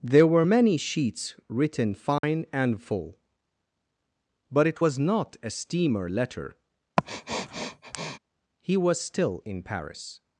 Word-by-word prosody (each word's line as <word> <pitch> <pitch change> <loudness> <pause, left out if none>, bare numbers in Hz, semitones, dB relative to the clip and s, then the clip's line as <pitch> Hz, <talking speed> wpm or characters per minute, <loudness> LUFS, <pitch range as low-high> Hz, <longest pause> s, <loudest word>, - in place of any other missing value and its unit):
There 145 +5 +9
were 165 0 +6
many 220 0 +6
sheets 145 -5 -2
written 125 -2 0
fine 150 +8 -1
and 130 -6 0
full. - - -6 1.3
But 150 +4 +5
it 160 - -4
was 160 -5 +2
not 190 +9 0
a 110 - -7
steamer 120 - -1
letter; 125 +6 -4 2.1
he 185 +2 +1
was 175 -2 +2
still 175 0 -2
in 95 -5 -9
Paris. - - -9
150 Hz, 115 wpm, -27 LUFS, 125-170 Hz, 2.1 s, There